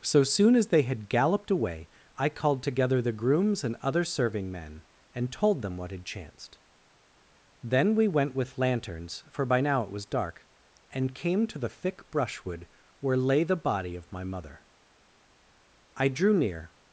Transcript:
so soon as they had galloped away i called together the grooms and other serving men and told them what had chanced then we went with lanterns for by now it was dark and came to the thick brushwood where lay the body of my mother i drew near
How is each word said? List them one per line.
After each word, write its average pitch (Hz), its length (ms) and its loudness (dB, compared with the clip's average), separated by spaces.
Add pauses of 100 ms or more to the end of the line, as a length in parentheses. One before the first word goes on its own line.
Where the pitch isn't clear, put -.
so 143 220 4
soon 208 320 6
as 220 120 4
they 160 140 4
had 117 280 -4
galloped 151 420 2
away 95 360 -2 (300)
i 143 120 0
called 143 320 0
together 131 400 0
the 117 100 0
grooms 151 520 2
and 117 180 -2
other 147 220 0
serving 107 480 -2
men 78 320 -10 (320)
and 123 160 -4
told 190 320 0
them 92 140 -6
what 90 140 -8
had 92 140 -12
chanced - 540 -14 (1040)
then 135 320 4
we 220 120 4
went 147 280 2
with 131 240 -4
lanterns 113 680 -2
for - 160 -2
by 127 160 2
now 139 220 2
it 95 80 -8
was 101 140 -8
dark 101 420 -4 (440)
and 131 240 -4
came 185 320 0
to 185 120 -12
the 120 100 -4
thick - 420 -8
brushwood - 560 -4 (320)
where 131 160 0
lay 135 280 4
the 170 120 0
body 98 400 -2
of 87 160 -12
my 92 120 -8
mother 90 420 -10 (1300)
i 135 120 0
drew 156 260 2
near 90 380 0 (220)